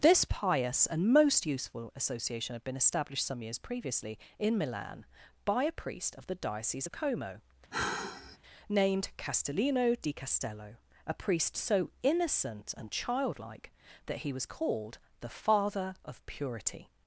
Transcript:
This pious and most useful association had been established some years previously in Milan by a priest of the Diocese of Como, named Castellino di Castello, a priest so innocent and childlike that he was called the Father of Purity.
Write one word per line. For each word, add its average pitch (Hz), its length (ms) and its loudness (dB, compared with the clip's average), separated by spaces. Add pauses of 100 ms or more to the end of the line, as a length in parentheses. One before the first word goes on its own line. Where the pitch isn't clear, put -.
This 349 240 10
pious 135 600 2
and 185 260 2
most 294 340 6
useful 127 480 -4
association 120 600 -4
had 117 80 -10
been 131 140 -4
established 143 480 2
some 123 160 -4
years 113 160 -6
previously 113 600 -4 (200)
in 220 180 2
Milan 107 480 -4 (400)
by 233 200 2
a 320 100 0
priest - 420 -6
of 127 100 -14
the 185 100 -4
Diocese 120 520 -4
of 170 80 -6
Como, 127 480 -4 (1300)
named 196 480 2
Castellino 240 760 0
di 147 180 -4
Castello, 107 640 -4 (300)
a 156 60 -4
priest - 460 0
so 190 320 2 (100)
innocent 269 760 0
and 117 160 -12
childlike 190 800 -4 (360)
that - 140 -4
he 139 120 -2
was 127 140 -4
called 117 500 -4 (240)
the 123 80 -8
Father 202 640 0 (140)
of - 180 -14
Purity. - 640 -6 (180)